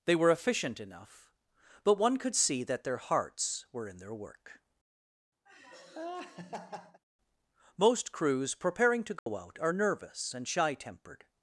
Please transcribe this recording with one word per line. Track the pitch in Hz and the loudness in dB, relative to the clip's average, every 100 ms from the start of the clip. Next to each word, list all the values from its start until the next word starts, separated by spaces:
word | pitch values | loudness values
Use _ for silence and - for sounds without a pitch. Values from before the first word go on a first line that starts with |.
They | - | 4
were | 170 165 | 6 6
efficient | 160 - 226 147 110 | 6 2 0 -4 -8
enough, | 101 90 101 - - _ _ _ _ - | -12 -14 -18 -20 -20 _ _ _ _ 0
but | 202 202 | 4 4
one | 226 262 | 4 2
could | 254 | 0
see | - - 131 | 2 2 0
that | 123 123 | -2 -4
their | 139 120 | -2 -4
hearts | - 151 85 - - - - | 0 0 0 -6 -6 -6 -10
were | 123 107 | -10 -8
in | 90 | -10
their | 95 | -12
work. | 110 98 - - - _ _ _ _ _ _ _ _ _ - - - - 320 339 359 339 - 175 233 - 196 - - _ _ _ _ _ _ _ - | -10 -10 -14 -20 -20 _ _ _ _ _ _ _ _ _ -20 -20 -20 -16 -10 -8 -8 -10 -14 -12 -12 -12 -14 -14 -20 _ _ _ _ _ _ _ 4
Most | 208 247 - | 4 4 -4
crews | - 156 131 135 | 0 2 2 0
preparing | - 180 175 240 240 | -2 -2 2 2 2
to | 220 | -4
go | 190 117 101 | -8 -6 -8
out | 90 - | -10 -4
are | 160 | -2
nervous | 185 208 165 - - - | 2 2 0 -6 -10 -10
and | 127 123 | -8 -4
shy | 180 160 | 0 0
tempered. | 139 120 90 - - - _ | -2 -10 -14 -18 -20 -20 _